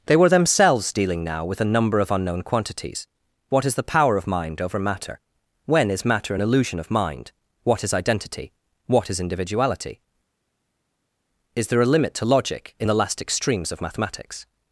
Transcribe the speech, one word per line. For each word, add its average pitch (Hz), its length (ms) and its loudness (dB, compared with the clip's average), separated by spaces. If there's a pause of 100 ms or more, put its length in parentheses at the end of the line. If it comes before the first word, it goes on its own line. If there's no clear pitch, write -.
They 151 80 6
were 175 140 6
themselves 175 640 4
dealing 92 320 0
now 80 220 -4
with 95 160 -4
a 107 100 2
number 110 280 2
of 101 120 0
unknown 92 300 0
quantities; - 640 -6 (420)
what 135 160 2
is 135 100 0
the - 160 -6
power 143 260 4
of 90 80 -4
mind 85 340 -4
over 90 200 -4
matter; 98 400 -6 (460)
when 135 260 2
is 95 120 -4
matter 110 300 -2
an 98 80 -2
illusion 113 400 0
of 78 100 -10
mind; 85 440 -4 (300)
what 117 200 0
is 101 80 -4
identity, - 640 -4 (320)
what 120 240 2
is 90 100 -4
individuality, 92 800 -4 (1500)
is 113 140 -2
there 120 140 4
a 123 100 4
limit 151 220 2
to - 120 -4
logic - 560 0
in 110 80 0
the 107 80 4
last 107 260 0
extremes - 520 -4
of - 80 -10
mathematics? - 640 -8 (240)